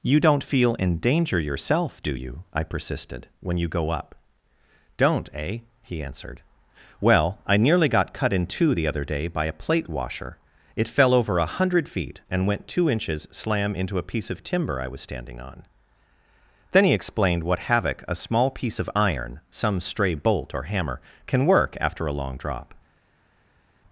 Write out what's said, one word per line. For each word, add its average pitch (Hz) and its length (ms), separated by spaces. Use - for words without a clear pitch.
"You 147 160
don't 147 240
feel 120 320
in 90 220
danger 131 420
yourself, 82 600
do 69 140
you," 64 400
I 80 100
persisted, - 640
"when 87 160
you 85 100
go 80 240
up?" - 240
"Don't, 131 380
eh?" 80 240
he 80 180
answered. 64 420
"Well, 95 460
I 101 100
nearly 151 320
got 107 240
cut 120 200
in 90 140
two 156 280
the 80 120
other 73 180
day 76 220
by 80 200
a 78 60
plate - 360
washer. 64 500
It 113 100
fell 127 260
over 107 260
a 80 140
hundred 180 360
feet, - 420
and 92 180
went 101 200
two 170 240
inches 82 400
slam 104 440
into 92 220
a 85 120
piece 110 200
of - 140
timber 107 360
I 65 80
was 65 140
standing 60 400
on." 65 220
Then 196 120
he 160 80
explained 92 500
what 87 180
havoc 95 460
a 90 80
small 120 360
piece - 280
of 85 160
iron 69 540
some 101 320
stray 95 320
bolt 78 400
or 67 100
hammer 80 380
can 127 220
work 156 340
after - 240
a 76 80
long 67 240
drop. 67 380